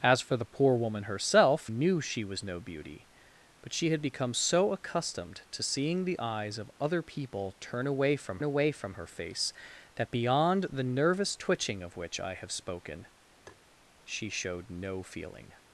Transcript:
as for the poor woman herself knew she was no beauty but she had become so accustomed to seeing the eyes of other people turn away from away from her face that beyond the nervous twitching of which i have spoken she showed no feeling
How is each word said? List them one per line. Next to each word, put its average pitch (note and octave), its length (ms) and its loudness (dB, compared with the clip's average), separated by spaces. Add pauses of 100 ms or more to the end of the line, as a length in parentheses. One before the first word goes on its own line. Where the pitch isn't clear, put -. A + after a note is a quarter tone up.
as B2+ 160 8
for - 160 0
the A2+ 100 -2
poor C3+ 300 6
woman A2 280 0
herself C3+ 640 4
knew D3+ 320 2
she A2+ 240 -4
was G2 180 -6
no F2+ 180 -6
beauty D2+ 460 -12 (560)
but B2 100 -10
she E3 180 0
had D#3 120 0
become B2+ 320 -2
so G3 380 4
accustomed F#2+ 680 -4 (100)
to - 120 -8
seeing E3 420 0
the F3+ 140 -2
eyes G#2+ 400 -4
of G#2 200 -10
other D#3+ 220 0
people G2+ 580 -6
turn B2 280 -4
away C#3 300 4
from F#2 260 -8
away D3 280 2
from F#2+ 240 -8
her E2+ 120 -8
face - 460 -4 (440)
that A#2 160 -2
beyond D3+ 600 4
the C3+ 120 -2
nervous D#3+ 520 2
twitching A2+ 460 -2
of F2 140 -10
which F2 240 -6
i F#2 140 -4
have - 180 -10
spoken F2 540 -8 (1000)
she - 240 -6
showed F2+ 420 -6
no F#2+ 320 -6
feeling - 520 -12 (200)